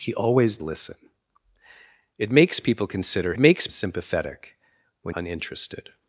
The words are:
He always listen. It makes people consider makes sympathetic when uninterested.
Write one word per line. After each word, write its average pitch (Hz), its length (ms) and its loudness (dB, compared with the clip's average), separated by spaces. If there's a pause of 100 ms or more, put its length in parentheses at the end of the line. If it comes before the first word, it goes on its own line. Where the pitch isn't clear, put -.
He - 140 -6
always 113 460 2
listen. 78 360 -8 (1200)
It 107 100 -2
makes 147 300 4
people 107 260 0
consider 90 520 -2
makes 147 340 6
sympathetic 82 840 -6 (460)
when 85 120 -8
uninterested. - 800 -8 (180)